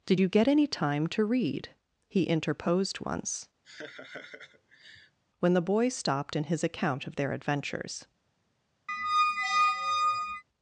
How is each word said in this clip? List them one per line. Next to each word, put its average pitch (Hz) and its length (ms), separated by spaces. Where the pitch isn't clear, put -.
"Did 185 160
you 190 100
get 214 200
any 294 180
time 147 420
to 214 160
read?" 208 460
he 185 160
interposed 170 760
once, - 480
when 175 140
the 180 80
boy 208 280
stopped 143 460
in 151 100
his 156 180
account 156 440
of 156 80
their 139 180
adventures. - 760